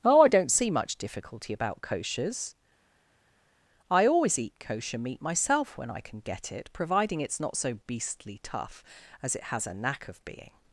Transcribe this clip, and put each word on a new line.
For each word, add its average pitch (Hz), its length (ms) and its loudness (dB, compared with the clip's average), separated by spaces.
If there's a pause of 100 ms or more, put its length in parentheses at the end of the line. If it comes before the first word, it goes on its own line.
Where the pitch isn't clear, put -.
"Oh, 285 180 10
I 294 60 12
don't 190 240 6
see 233 200 4
much 123 260 0
difficulty - 560 -10
about 104 280 -4
Koshers. - 720 -4 (1300)
I 185 160 6
always 294 320 4
eat 117 220 -4
kosher 113 400 -6
meat 123 220 -6
myself 208 560 0
when - 120 -8
I 107 120 -10
can - 180 -14
get - 320 -8
it, - 220 -12
providing 180 480 0
it's - 180 -6
not - 180 -4
so 123 200 -2 (100)
beastly 113 560 -8
tough - 400 -10 (400)
as 131 120 -4
it - 100 -10
has 117 200 -4
a 95 80 -8
knack 120 360 -6
of - 160 -18
being. - 260 -16 (220)